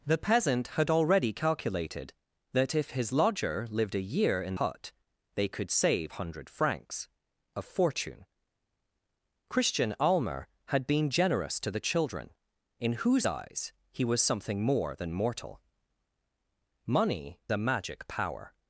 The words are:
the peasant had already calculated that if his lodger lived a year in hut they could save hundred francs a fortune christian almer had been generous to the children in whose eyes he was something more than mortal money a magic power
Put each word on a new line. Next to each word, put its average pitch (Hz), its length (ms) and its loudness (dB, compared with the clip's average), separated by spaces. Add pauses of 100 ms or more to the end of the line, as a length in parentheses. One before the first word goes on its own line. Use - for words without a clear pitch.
the 156 120 2
peasant 160 520 2
had 156 200 2
already 160 420 4
calculated 92 800 -2 (400)
that 131 200 2
if 151 180 0
his 120 220 -2
lodger 123 560 2
lived 107 240 0
a 98 80 2
year 107 400 0
in 92 160 -4
hut - 340 -4 (440)
they 104 120 2
could 95 220 -4
save 98 440 2
hundred 80 360 -6
francs - 600 -4 (460)
a 101 60 -4
fortune - 640 -2 (1200)
christian 131 520 0
almer 127 480 0 (180)
had 135 200 0
been 147 240 2
generous 143 500 0
to 107 100 -2
the 104 100 -2
children 127 500 -2 (500)
in 117 220 0
whose 240 240 4
eyes - 480 -4 (200)
he 131 120 0
was 117 180 2
something 104 400 0
more 104 340 0
than 85 160 -4
mortal 92 480 -4 (1300)
money 113 540 0 (100)
a 107 80 2
magic 107 500 -4
power 76 460 -6 (160)